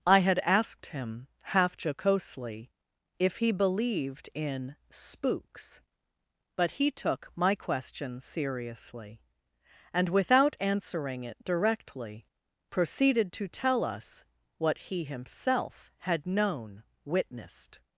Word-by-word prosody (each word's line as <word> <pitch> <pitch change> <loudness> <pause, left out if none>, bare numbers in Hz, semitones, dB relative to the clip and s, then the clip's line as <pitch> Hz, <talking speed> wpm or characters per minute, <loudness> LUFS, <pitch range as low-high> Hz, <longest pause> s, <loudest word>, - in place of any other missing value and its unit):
I 195 +1 +11
had 190 -1 +4
asked 200 +6 +2
him, 125 -4 -7 0.2
half 180 -2 +3
jocosely, 140 - -1 0.5
if 185 +2 +2
he 230 -1 +4
believed 190 - 0
in 140 -2 -5
"spooks"; - - -4 0.7
but 175 -1 +2
he 285 +1 +2
took - - -3
my 185 +3 +4
question 130 -6 -4
seriously, 120 -6 -6 0.7
and 180 0 +3
without 255 +10 +6
answering 165 -10 -1
it 120 -2 -11
directly, 155 - -1 0.4
proceeded 225 - +3
to 200 -3 -4
tell 260 +5 +2
us 110 0 -5 0.3
what 160 -1 +1
he 180 -4 -5
himself 145 - -3
had 170 -3 -1
known 150 - -1 0.2
witnessed. 145 -7 -4
170 Hz, 105 wpm, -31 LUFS, 130-195 Hz, 0.7 s, I